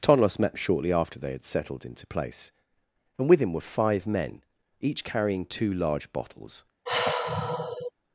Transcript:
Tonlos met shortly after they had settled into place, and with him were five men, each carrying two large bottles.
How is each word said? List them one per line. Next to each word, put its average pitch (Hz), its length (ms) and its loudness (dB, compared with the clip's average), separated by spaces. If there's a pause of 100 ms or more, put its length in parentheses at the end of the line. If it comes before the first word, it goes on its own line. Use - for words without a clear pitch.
Tonlos 127 380 6
met 104 160 2
shortly 87 380 0
after 82 260 0
they 69 120 -6
had 65 120 -10
settled 76 420 -6
into 60 200 -12
place, - 460 -6 (680)
and 135 120 0
with 170 120 8
him 95 120 0
were 78 80 -2
five 107 440 0
men, 95 380 -2 (360)
each - 240 -4
carrying 101 420 0
two 104 280 -2
large 80 400 -2
bottles. - 500 -10 (1500)